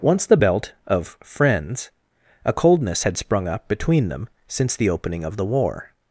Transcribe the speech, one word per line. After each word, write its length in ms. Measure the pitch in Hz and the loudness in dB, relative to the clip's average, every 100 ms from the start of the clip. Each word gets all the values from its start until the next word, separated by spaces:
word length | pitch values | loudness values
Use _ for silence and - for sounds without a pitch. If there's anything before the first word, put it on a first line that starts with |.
Once 240 | 147 196 | 2 0
the 120 | - 202 | 4 4
belt 360 | 101 95 - _ - | 4 2 -4 _ -2
of 300 | 92 78 - | -2 -2 -16
friends, 680 | - - 147 95 76 71 - _ _ _ _ _ - | -20 0 2 2 -4 -10 -12 _ _ _ _ _ -4
a 80 | |
coldness 520 | - 165 175 107 85 | 2 4 4 2 -2
had 140 | 107 87 | -2 -4
sprung 320 | - 104 90 | -4 -2 -2
up 180 | 82 _ | -6 _
between 420 | 107 - 165 101 | -4 2 2 0
them 180 | 67 113 _ _ | -4 -10 _ _
since 300 | - 127 - | -4 -4 0
the 140 | 107 | 0
opening 340 | 82 87 85 | 0 -4 -6
of 140 | 80 104 | -6 -6
the 60 | |
war. 480 | 98 135 98 50 - _ _ | -2 0 -2 -4 -18 _ _